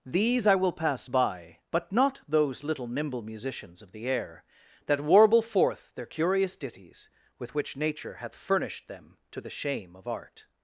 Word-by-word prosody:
These 215 - +3
I 195 - +8
will 185 -1 +2
pass 155 -6 -1
by, 90 -10 -1
but 170 +2 -2
not 265 +5 +2
those 145 -3 +1
little 145 -5 -3
nimble 130 -1 -3
musicians 110 -4 -7
of 95 -3 -20
the 110 +3 -9
air, 130 - -3 0.4
that 145 -1 +1
warble 215 +8 +8
forth 220 -4 0
their - - -7
curious 185 +3 +2
ditties, 110 - -8 0.3
with 120 - -9
which 145 -2 -2
nature 155 +1 -3
hath - - -10
furnished - - -2
them - - -15
to - - -8
the - - -11
shame 100 -11 -4
of 95 - -19
art. - - -8
145 Hz, 175 wpm, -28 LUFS, 120-185 Hz, 0.4 s, I